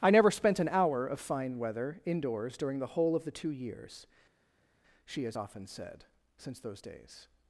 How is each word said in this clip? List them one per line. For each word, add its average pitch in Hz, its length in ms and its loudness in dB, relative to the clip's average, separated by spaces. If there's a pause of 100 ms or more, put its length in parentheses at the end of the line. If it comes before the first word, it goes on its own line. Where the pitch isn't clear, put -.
"I 190 60 8
never 208 220 10
spent 202 280 2
an 170 80 2
hour 151 380 2
of 135 140 -6
fine 131 400 -4
weather 117 460 -4
indoors 127 520 -2
during 139 220 -2
the 131 140 -6
whole 165 220 2
of 160 80 -2
the 156 80 -6
two 160 200 -6
years," 123 560 -10 (1000)
she - 180 -6
has 113 140 -4
often 101 300 -8
said 87 400 -14 (320)
since - 220 -12
those 101 220 -12
days. - 460 -18 (220)